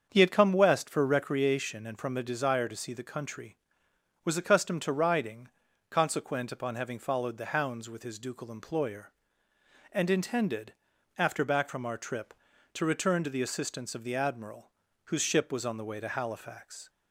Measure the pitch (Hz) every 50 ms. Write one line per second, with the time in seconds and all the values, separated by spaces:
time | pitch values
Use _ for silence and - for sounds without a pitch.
0 | _ _ - 202 185 180 - - 208 196 185 185 196 180 143 - - - - 151
1 | 143 131 143 143 139 - 147 135 139 139 135 139 - - - 110 110 110 110 -
2 | - 135 127 127 123 120 123 117 139 135 135 127 120 117 110 - - - 120 117
3 | 120 - - 151 147 - - - 117 113 - _ _ _ _ _ _ _ _ _
4 | _ _ _ _ _ 170 156 175 170 - 208 180 - - 180 156 - 160 139 139
5 | 160 170 170 156 120 107 113 117 123 - _ _ _ _ _ _ _ _ - 165
6 | 160 151 - 156 - - 143 127 123 117 - - 127 123 117 117 127 117 123 113
7 | - - 135 127 123 123 113 110 113 - - 151 147 135 120 117 110 117 117 113
8 | - 123 110 107 117 131 120 - 127 113 113 110 - - 160 160 147 117 101 104
9 | 104 - _ _ _ _ _ _ _ _ _ _ _ _ _ - - - - 208
10 | 175 180 190 190 175 - - 240 220 175 117 107 110 - _ _ _ _ _ _
11 | _ _ _ - 180 151 - - 143 131 143 143 143 - - 135 120 117 117 110
12 | - - 139 113 107 _ - _ _ _ _ _ _ _ _ - 170 160 156 -
13 | - 190 180 175 165 147 131 131 123 120 - - 143 - - 135 123 - - 123
14 | 113 123 123 131 139 143 127 120 107 104 113 117 - _ _ _ _ _ _ _
15 | _ - 165 147 - - - 160 147 _ 135 120 113 120 113 110 107 107 107 107
16 | 107 107 - 131 123 117 110 - - 117 117 110 - _ - - - - _ _
17 | _ _